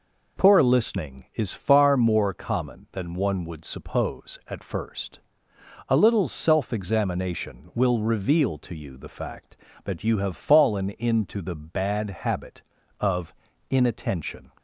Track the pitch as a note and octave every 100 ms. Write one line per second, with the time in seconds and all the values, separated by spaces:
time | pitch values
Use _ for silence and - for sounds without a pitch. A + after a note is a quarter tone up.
0 | _ _ _ - G3 G3 B2+ B2 - F2+
1 | D2 C2 - - G#2+ - - C#3 C#3+ C3+
2 | A2+ A2 G2+ F#2 - G2+ D2+ B1 - -
3 | F2 F2 G2 G2 E2+ D#2+ - G2 - B2
4 | G2+ C2 - - - G#2 - G2 C3+ -
5 | - - _ _ _ _ - - - C3+
6 | G#3+ A#3 D3 - - D#3 - A2 F2 A2
7 | G2 F2+ F2+ E2+ - - D2 A#2 B2+ A#2+
8 | A2 A2 G2 E3 A#2+ D2+ - E2 C#2+ C2
9 | C2+ - D2 A#1 _ - - - - F2+
10 | A2+ G#2+ G2 F2 - D3+ C#3 G#2 G2 G2
11 | A#2+ A2+ G2+ G#2 F2 D#2+ D#2 F#2+ G2 G#2
12 | G#2+ F#2 A#2+ G#2 C#2 - _ _ _ _
13 | G#2 F2+ F2 _ _ _ _ C3 B2 -
14 | - F#2 - - - _